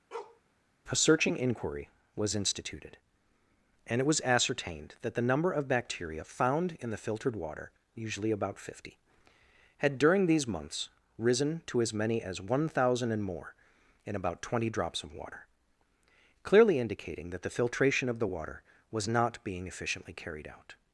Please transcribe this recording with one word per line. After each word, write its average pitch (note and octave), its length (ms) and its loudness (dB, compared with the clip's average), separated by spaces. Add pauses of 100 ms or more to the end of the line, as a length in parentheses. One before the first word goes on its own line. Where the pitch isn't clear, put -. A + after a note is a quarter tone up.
(880)
A - 60 -4
searching D#3+ 400 6
inquiry F2 540 -2 (260)
was G#2 220 0
instituted, - 600 -6 (880)
and A#2 140 0
it C3+ 60 2
was D3+ 140 2
ascertained F#2+ 800 0
that A2+ 140 -4
the A#2+ 140 2
number D#3 220 2
of C#3+ 160 -2
bacteria F2 560 -2
found D#3 560 0
in A#2+ 120 -6
the G#2 60 -4
filtered A2+ 380 -2
water, D#2+ 380 -8 (200)
usually A2 380 -4
about G2+ 260 0
fifty, - 400 -14 (840)
had C#3 200 0
during F3+ 280 6
these D#3 200 4
months D#2+ 420 -6 (300)
risen C#3 480 2
to A#2+ 140 0
as A2 120 0
many A2 300 0
as F#2+ 180 -8
one C3 280 0
thousand B2+ 420 2
and G#2+ 140 0
more F2 320 -8 (480)
in G#2 100 -4
about F2+ 260 -2
twenty A2+ 280 0
drops F2+ 340 -2
of - 100 -14
water, - 360 -12 (960)
clearly G3+ 340 8
indicating F2 520 -4
that F2 120 -8
the G2 80 -4
filtration - 580 2
of A#2 120 -4
the A2+ 60 2
water E2 360 -6 (300)
was A2 160 -2
not A#2 360 0
being F#2 240 -6
efficiently F2+ 460 -8
carried D2+ 340 -10
out. - 280 -18 (180)